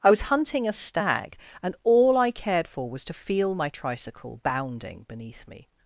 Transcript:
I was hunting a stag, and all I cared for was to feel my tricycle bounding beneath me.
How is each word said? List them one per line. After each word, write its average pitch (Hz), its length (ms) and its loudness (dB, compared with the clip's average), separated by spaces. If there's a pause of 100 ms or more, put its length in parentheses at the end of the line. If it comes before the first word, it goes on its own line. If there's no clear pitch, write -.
I 196 80 8
was 208 120 6
hunting 277 460 0
a 214 40 0
stag, 156 640 0 (260)
and 185 220 -6
all 247 340 6
I 240 140 2
cared 180 380 -2
for 127 200 -8
was 127 160 -8
to - 80 -10
feel 196 420 -2
my 151 140 -2
tricycle 120 760 -8
bounding 127 680 -6
beneath 113 380 -16
me. - 220 -20 (160)